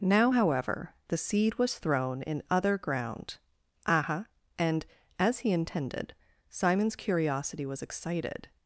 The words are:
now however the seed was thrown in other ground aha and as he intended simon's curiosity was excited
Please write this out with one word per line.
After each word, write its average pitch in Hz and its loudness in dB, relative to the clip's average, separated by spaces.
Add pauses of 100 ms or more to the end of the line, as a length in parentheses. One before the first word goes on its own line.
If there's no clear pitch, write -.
now 208 6
however 190 2 (120)
the 170 0
seed 214 0
was 247 0
thrown 131 0
in 151 -4
other 190 2
ground 123 -6 (480)
aha 160 0 (340)
and 160 0 (340)
as 208 2
he 220 0
intended 165 -2 (380)
simon's 202 0
curiosity 151 -2
was 135 -6
excited - -6 (160)